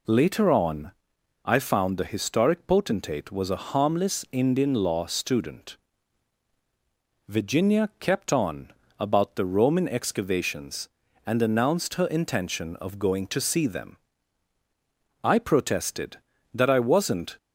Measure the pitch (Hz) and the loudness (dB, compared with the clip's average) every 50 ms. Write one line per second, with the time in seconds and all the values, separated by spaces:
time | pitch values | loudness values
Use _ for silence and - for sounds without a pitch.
0 | _ - 113 117 147 190 - - 214 185 143 110 87 80 78 76 73 76 _ _ | _ 2 4 4 4 2 2 2 4 4 4 4 2 0 -4 -6 -10 -14 _ _
1 | _ _ _ _ _ _ _ _ _ - 113 135 - - 127 104 92 92 95 90 | _ _ _ _ _ _ _ _ _ 0 0 0 2 0 0 0 2 0 -2 -2
2 | 87 - - 98 - - - 113 113 139 175 - _ - 185 202 196 - 117 92 | -4 -6 -6 -8 -8 -2 0 2 2 2 0 -2 _ 0 0 2 2 0 -4 -4
3 | - - 78 73 - - 98 95 95 92 92 - - - - 139 143 151 165 170 | -4 -6 -8 -8 -8 -6 -4 -4 -2 -2 -4 -6 -6 -4 0 0 0 0 0 -2
4 | 185 196 - - - _ - 127 127 131 127 131 139 143 135 110 95 87 82 82 | -4 -4 -4 -6 -8 _ -2 0 0 2 2 2 0 0 0 0 0 0 0 -2
5 | 87 - - - - - 131 117 - 76 65 - _ - - _ _ _ _ _ | -2 -4 -6 -6 -2 0 0 0 0 -4 -12 -14 _ -20 -20 _ _ _ _ _
6 | _ _ _ _ _ _ _ _ _ _ _ _ _ _ _ _ _ _ _ _ | _ _ _ _ _ _ _ _ _ _ _ _ _ _ _ _ _ _ _ _
7 | _ _ _ _ _ - 101 110 107 101 123 156 190 202 208 214 220 - _ _ | _ _ _ _ _ -2 -2 -2 -2 2 0 2 4 4 4 2 0 -2 _ _
8 | - - 185 196 _ - 156 131 104 85 73 69 65 - - _ _ _ _ _ | 0 0 0 0 _ 0 0 2 2 0 -4 -8 -14 -16 -20 _ _ _ _ _
9 | 104 104 107 101 101 - _ - 98 90 92 101 113 139 160 185 180 - 120 120 | -2 2 4 4 4 2 _ -4 -2 0 4 4 4 4 4 2 0 0 -2 -4
10 | - - - - 101 92 95 90 85 - - 76 71 71 - - - _ _ _ | -4 -4 -4 -4 -2 0 0 0 0 -4 -6 -8 -12 -12 -10 -12 -12 _ _ _
11 | _ _ _ _ _ 101 113 117 117 110 110 113 120 139 165 175 - - - - | _ _ _ _ _ -2 0 2 2 2 4 2 2 2 0 -2 -4 -6 -2 -2
12 | 180 - - 160 170 - - 104 90 87 - - 85 82 85 - - 95 98 101 | -2 0 0 -2 -2 0 -2 -4 -2 -4 -6 -8 -8 -8 -8 -8 -10 -10 -6 -2
13 | 104 95 95 98 95 - - 139 - - - 175 156 117 90 71 53 50 - _ | 0 0 0 0 -4 -6 -6 -4 -4 -2 0 0 0 0 -4 -6 -10 -10 -20 _
14 | _ _ _ _ _ _ _ _ _ _ _ _ _ _ _ _ _ _ _ _ | _ _ _ _ _ _ _ _ _ _ _ _ _ _ _ _ _ _ _ _
15 | _ _ _ _ - 113 175 226 226 - 165 131 - - 104 87 - - - - | _ _ _ _ 0 2 2 2 4 4 2 2 4 2 -2 -2 -2 -6 -6 -8
16 | 73 - - - _ _ _ _ _ _ - 110 127 131 135 127 120 117 156 196 | -8 -8 -10 -20 _ _ _ _ _ _ 0 0 2 4 4 2 4 4 2 2
17 | 196 - - 87 85 - - _ _ _ | 2 0 -4 -4 -4 -8 -12 _ _ _